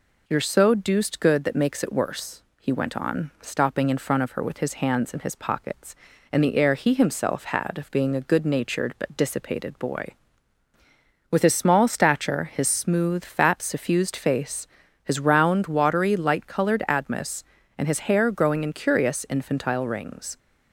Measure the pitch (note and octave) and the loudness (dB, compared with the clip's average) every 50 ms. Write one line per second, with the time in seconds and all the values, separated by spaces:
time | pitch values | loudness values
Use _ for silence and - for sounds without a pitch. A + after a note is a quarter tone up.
0 | _ _ _ _ _ _ D#3 D3 - - - G3 G3 G#3+ A#3 G#3 F#3+ - F#3+ G3+ | _ _ _ _ _ _ -2 0 0 2 4 6 6 6 4 2 2 2 2 2
1 | G#3+ - - - - E3 D3+ C#3+ C#3+ - - D3 C#3+ C#3+ - - - - - C#3 | 2 -2 -6 2 4 4 4 4 0 0 0 2 0 0 0 -4 -6 -4 -2 -2
2 | A2+ - - - - - - - _ _ _ _ _ - C3 - - - - - | -2 -2 -4 -12 -12 -12 -16 -18 _ _ _ _ _ -2 -2 -2 -2 -4 -4 -4
3 | - B1 B1 - E3 C#3+ _ _ - - - - C#3 C#3 - - C3+ C#3 C3 C3+ | -4 -4 -4 -4 -6 -8 _ _ -18 -6 0 2 2 2 2 0 0 0 0 -2
4 | - - C#3 C3+ C3 B2 - - - - - - D3+ D3 - - C#3+ C3 B2+ B2 | 0 0 0 0 0 -2 -4 -4 -4 -4 -4 -4 -4 -4 -2 -2 0 0 0 0
5 | A#2 - - - - - - _ - - - - _ - - _ - - - _ | -2 -4 -6 -8 -8 -8 -10 _ -6 -6 -6 -4 _ -10 -10 _ -12 -20 -20 _
6 | - - - _ _ _ - D3 D3+ C3+ - C3 D3 C#3+ C#3 C3+ - A#3 B3+ C4 | -20 -20 -20 _ _ _ 0 2 2 2 2 2 2 2 2 2 0 0 2 4
7 | B3 D#3 - - - - - - - - - - - - - D#3+ C#3+ - - C#3 | 2 2 2 -2 -2 -2 -2 -4 -8 -6 -6 -6 -6 -6 -10 -10 -12 -4 -2 -2
8 | C3+ C3+ C3+ C3+ C3 - E3 D#3+ D#3 D3+ C#3+ C3 A#2+ - - - B2+ A#2+ - _ | 0 0 -2 -4 0 0 0 2 2 0 -2 -2 -2 -4 -4 -4 -4 -6 -6 _
9 | - - D3 - D3 - - - - - - D#2+ - - C#3+ _ - B2+ - - | -10 -10 -2 -2 -2 -2 -2 -8 -6 -6 -8 -6 -6 -10 -10 _ -8 -6 -6 -8
10 | - - - _ _ _ _ _ _ _ _ _ _ _ _ _ _ _ _ _ | -10 -10 -14 _ _ _ _ _ _ _ _ _ _ _ _ _ _ _ _ _
11 | _ _ _ _ _ _ - D#3+ - E3 - - - F3+ F3 G3 A#3 A#3 - - | _ _ _ _ _ _ 2 4 6 4 4 4 4 4 6 6 6 2 4 4
12 | F3+ D#3+ D3 - - - C#3+ D3 E3 D#3 - - C3+ - - - - - F3 E3+ | 4 4 4 2 -2 -4 -4 -4 -6 -6 -4 -2 -2 0 -2 -2 0 0 0 2
13 | E3+ E3+ F3 F3 - - - - D3+ D#3+ F3+ _ - - - E3 - - E3+ F3 | 0 0 -2 -4 -6 -6 0 2 4 4 4 _ -4 -8 -6 -6 -2 0 2 2
14 | F#3 - - - - D#3 C3 B2 D3 - - - - _ _ _ _ _ _ _ | 2 0 -4 -2 0 0 0 0 -2 -6 -10 -12 -12 _ _ _ _ _ _ _
15 | _ - C#3 C#3 C#3 D3+ D3+ D3+ D#3+ E3+ F#3 G3 F#3+ - D3+ D3+ D3 D3+ D#3+ F3 | _ -4 -4 0 2 4 4 6 4 4 2 0 -2 0 0 2 2 2 2 2
16 | F#3 G3+ G#3 F#3 D#3 D3+ D3+ F#3 - - - - F#3+ G#3 A3 A3 - - D3 C#3 | 0 0 0 0 2 0 0 -2 -4 -6 -4 -2 0 0 0 -2 -2 -2 -2 -2
17 | C#3 - A#2 - D#3 - - - - _ _ _ _ _ _ - D3 D3+ D3+ - | -2 -4 -6 -6 -6 -8 -10 -12 -14 _ _ _ _ _ _ -4 -2 -2 -2 -2
18 | - - G3+ G3+ A3+ A#3 G3+ - D#3+ D3+ D3+ D3+ D#3 D3+ D#3 - - C#4 C#4+ A3+ | 0 2 2 2 2 0 2 2 2 2 2 0 -2 -6 -6 -2 0 2 2 2
19 | C#3 B2 - - - - C3+ C#3 - - C#3+ C#3 - C3+ B2 B2+ C3 A#2 A#2 G2+ | 2 0 -2 -4 -6 -4 -4 -4 -2 -2 -4 -2 -2 -2 -2 -2 -2 -4 -4 -6
20 | F#2+ - - - - - - _ _ _ _ _ _ _ | -6 -12 -14 -14 -14 -14 -14 _ _ _ _ _ _ _